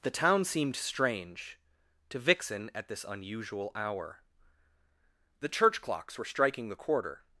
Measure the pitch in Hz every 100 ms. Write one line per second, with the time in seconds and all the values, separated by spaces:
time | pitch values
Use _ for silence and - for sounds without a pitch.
0 | 135 - 165 196 180 160 143 123 - -
1 | 131 104 87 87 - - _ _ _ _
2 | _ 131 127 180 - 104 107 107 - 104
3 | - 98 95 110 107 101 101 107 107 98
4 | 80 - _ _ _ _ _ _ _ _
5 | _ _ _ _ 147 - 226 - - 87
6 | - - 113 - 135 127 113 95 - 143
7 | 95 69 _ _